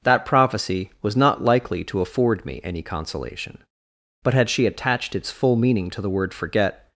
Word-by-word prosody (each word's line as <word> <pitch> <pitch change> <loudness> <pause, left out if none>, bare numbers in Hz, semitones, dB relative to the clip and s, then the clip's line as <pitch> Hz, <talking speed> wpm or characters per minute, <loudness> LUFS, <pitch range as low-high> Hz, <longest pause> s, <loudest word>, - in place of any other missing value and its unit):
That 125 0 +4
prophecy 110 -8 +2
was 105 0 -2
not 140 +2 +4
likely 120 -7 +2
to 95 - -3
afford 110 +1 0
me - - -9
any 85 -3 -7
consolation. 80 0 -8 0.6
But 125 - +2
had 125 -4 +4
she - - +3
attached - - -1
its - - -4
full 130 -2 +2
meaning 115 -6 +2
to 115 - -8
the 100 - -3
word 95 -1 -2
"forget?" - - -1
110 Hz, 180 wpm, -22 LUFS, 95-125 Hz, 0.6 s, That